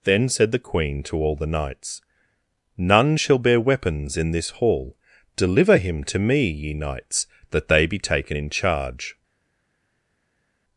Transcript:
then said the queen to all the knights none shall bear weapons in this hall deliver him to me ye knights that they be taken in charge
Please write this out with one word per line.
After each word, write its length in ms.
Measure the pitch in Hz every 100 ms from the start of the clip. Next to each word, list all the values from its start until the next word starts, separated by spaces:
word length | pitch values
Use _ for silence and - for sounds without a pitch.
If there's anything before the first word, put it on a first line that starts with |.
then 260 | - 98 127
said 220 | - 107
the 80 | 110
queen 440 | - 90 76 71
to 140 | 73 80
all 180 | 78
the 120 | 76 78
knights 540 | 80 71 65 - - _ _ _ _ _ _ _ -
none 400 | 90 104 143 156
shall 220 | - 135
bear 220 | 120 120
weapons 560 | 117 135 92 73 71 78
in 140 | 80
this 180 | 82 -
hall 460 | - 117 76 64 - _ _ _ -
deliver 420 | 90 101 185 180
him 260 | 90 78 71
to 120 | 95
me 320 | 107 143 110
ye 240 | 76 76
knights 540 | 76 73 65 _ - - _ _
that 160 | 78 -
they 180 | 78 82
be 140 | 101
taken 380 | - 76 -
in 140 | 73 73
charge 680 | - 95 76 65 64 - - _ _ _ _ _ _ _ _ _ _ _ _ _ _ _